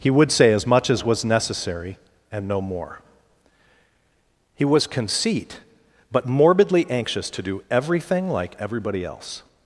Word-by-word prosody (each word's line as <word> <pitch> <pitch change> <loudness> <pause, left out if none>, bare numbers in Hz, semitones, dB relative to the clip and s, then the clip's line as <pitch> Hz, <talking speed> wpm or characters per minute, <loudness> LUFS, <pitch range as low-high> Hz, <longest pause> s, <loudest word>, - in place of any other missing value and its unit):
He 135 - +2
would 145 +2 +5
say 115 - +7
as 105 -2 +1
much 125 +1 +3
as 125 -4 +1
was 115 0 +1
necessary, 95 -5 -3 0.3
and 105 -3 -8
no 100 -1 -2
more. 95 -2 -9 1.5
He 145 - 0
was 145 +1 +3
conceit, 130 - -2 0.5
but - - -1
morbidly 170 +7 +4
anxious 120 -3 -3
to - - -8
do 95 +1 -7
everything 175 +7 -1
like 90 - -5
everybody 105 -3 -5
else. - - -11
120 Hz, 145 wpm, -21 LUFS, 100-150 Hz, 1.5 s, say